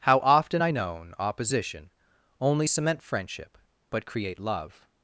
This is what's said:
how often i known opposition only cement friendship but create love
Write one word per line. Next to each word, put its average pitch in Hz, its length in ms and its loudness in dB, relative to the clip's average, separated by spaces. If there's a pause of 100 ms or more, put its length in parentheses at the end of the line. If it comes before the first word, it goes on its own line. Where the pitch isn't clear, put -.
how 131 180 6
often 151 440 4
i 165 100 2
known 87 500 -4
opposition 104 720 -4 (480)
only 147 280 2
cement 156 360 0
friendship - 560 -8 (340)
but 110 140 -4
create 98 360 -6
love 95 460 -6 (160)